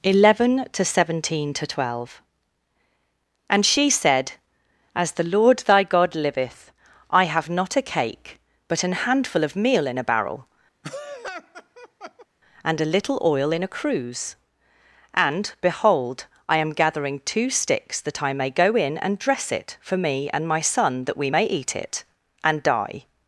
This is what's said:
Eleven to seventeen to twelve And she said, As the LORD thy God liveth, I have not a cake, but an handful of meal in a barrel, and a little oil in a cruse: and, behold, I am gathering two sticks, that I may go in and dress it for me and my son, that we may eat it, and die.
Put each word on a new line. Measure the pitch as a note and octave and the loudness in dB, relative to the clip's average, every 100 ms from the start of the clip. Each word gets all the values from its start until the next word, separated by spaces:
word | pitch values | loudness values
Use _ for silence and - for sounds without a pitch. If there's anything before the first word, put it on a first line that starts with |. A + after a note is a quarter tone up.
Eleven | F#3+ G3 G#3 G#3+ A#3+ C4 - | 4 8 8 6 2 2 -2
to | - | -4
seventeen | F#3 - E3+ E3 - D#3+ D3 | 0 2 0 -2 -4 -4 -4
to | C#3 D3 | -6 -6
twelve | - B2 A#2+ A#2+ - _ _ _ _ _ _ _ _ _ _ _ _ _ | -4 -4 -4 -10 -16 _ _ _ _ _ _ _ _ _ _ _ _ _
And | G3 G3+ | 2 2
she | - C#4+ | 2 2
said, | - D#3 C3 C3+ - _ _ _ _ _ | 4 4 2 0 -12 _ _ _ _ _
As | - F3 | -4 -4
the | - | -2
LORD | E3+ G3+ A3+ B3 - | 0 4 4 4 6
thy | G3 | 4
God | G3 F3+ F3 | 6 2 2
liveth, | E3 D3 C3+ B2+ - - _ _ _ _ | 0 -2 -2 -6 -8 -20 _ _ _ _
I | F3+ | 2
have | F3+ D#3+ D#3 | 2 0 -2
not | F3 F#3 | -4 0
a | C#4 | -2
cake, | C4 D#3+ A#2 - - - _ _ _ | -2 -4 -4 -6 -20 -20 _ _ _
but | E3 | -2
an | F3+ | -2
handful | F3+ A#3+ C4+ B3 E3 | -2 0 0 0 0
of | D3+ F#3+ | 0 0
meal | A#3 A#3 C#3 | 2 2 0
in | B2+ | -4
a | |
barrel, | A#2+ A2+ F2+ A#2+ - _ _ _ - C#5 D5 C#5 A4+ F4+ D#4 - _ B4 B4 _ F#4 _ - _ _ _ | 0 0 0 -8 -14 _ _ _ -16 -14 -14 -14 -12 -14 _ -20 _ -20 -20 _ -20 _ -20 _ _ _
and | - D#3 | -4 -2
a | D#3 | 0
little | F#3 - C4+ | -2 -2 0
oil | E3+ C#3+ C#3+ | 0 2 0
in | E3 | -2
a | F#3+ | -6
cruse: | - D4 G#3 A#2+ B2 - - _ _ _ _ _ _ _ | -6 -4 -4 -6 -10 -12 -14 _ _ _ _ _ _ _
and, | - D#3 D#3+ G#3 - | 0 0 0 -6 -2
behold, | F3+ - A3 D#3+ B2 C3 - _ - | -2 4 4 4 0 -8 -14 _ -2
I | D#3+ | 0
am | D#3 | 0
gathering | D3+ D#3 D#3 C#3+ C#3 | 2 0 2 -6 -6
two | - A3 B3+ | -4 -2 -2
sticks, | - - C#3+ - - | -2 0 -2 -2 -8
that | - - | -8 -4
I | C#3+ | -4
may | C#3 C3+ | -2 -2
go | C3+ F#3 | 2 2
in | A3+ C#3+ D#3+ | 2 0 -2
and | F#3+ G3+ | -4 -2
dress | - C4+ - | -2 -2 -2
it | A2 - - | -6 -6 -18
for | - | -6
me | F#3 E3+ C3+ C#3+ | -2 0 -2 -4
and | D3+ D#3+ | -4 -2
my | D#3+ | -2
son, | - - F3+ B2+ | 0 0 0 0
that | B2+ | -6
we | - C#3 | -4 0
may | D3+ | 0
eat | G#3+ E3 - - | 0 -2 -6 -8
it, | - - - _ _ _ | -8 -12 -12 _ _ _
and | D#3 D#3 | -2 0
die. | D3 A#2 G2+ A#2+ _ _ | 0 0 -4 -10 _ _